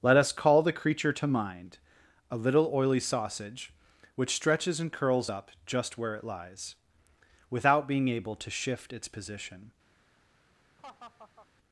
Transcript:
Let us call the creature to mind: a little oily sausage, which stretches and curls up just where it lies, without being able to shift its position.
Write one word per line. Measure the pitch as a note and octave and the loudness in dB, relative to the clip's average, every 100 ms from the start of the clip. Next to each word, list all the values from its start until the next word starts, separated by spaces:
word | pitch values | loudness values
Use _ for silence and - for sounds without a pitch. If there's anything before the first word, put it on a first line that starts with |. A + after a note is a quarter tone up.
Let | B2 C3+ | 8 6
us | C#3 | 6
call | - D#3 D3 | 2 6 6
the | D#3+ | 4
creature | D#3 D#3 D3+ D3+ | 0 -2 0 0
to | C#3+ D3 | 0 0
mind: | B2+ G2+ F2+ F2 - _ _ _ _ _ | 0 -2 -10 -18 -20 _ _ _ _ _
a | A#2+ | -2
little | A#2+ C#3+ D#3+ | 2 4 4
oily | C#3 C3+ C3 | 2 2 2
sausage, | - B2+ G#2+ - G#2 B2+ - _ _ _ - | 0 -4 -4 -8 -12 -14 -16 _ _ _ -14
which | - B2+ | -4 -2
stretches | - D#3+ D#3+ F#3 D#3+ | 0 2 2 0 -4
and | E3 | -6
curls | - C3+ B2+ A#2 | -2 2 2 0
up | G2 - - - | -8 -10 -20 -4
just | B2+ A#2+ - | -4 -4 -6
where | A#2 | -6
it | G#2+ | -6
lies, | A2 F#2 F2+ F#2+ - - _ _ _ _ _ _ _ | -10 -12 -12 -14 -16 -16 _ _ _ _ _ _ _
without | B2 C#3 D3 | 0 4 4
being | C#3 C#3 C3 | 2 0 0
able | A#2 G#2 G#2 | -2 -6 -10
to | - | -10
shift | - - B2 - | -6 -4 -6 -8
its | A#2 - | -14 -12
position. | - G2 G2+ - F#2 G#2+ _ _ _ _ _ _ _ _ _ _ _ F#3+ - A#3 _ G#3+ - G3+ _ _ | -12 -12 -12 -14 -16 -20 _ _ _ _ _ _ _ _ _ _ _ -20 -18 -20 _ -20 -20 -20 _ _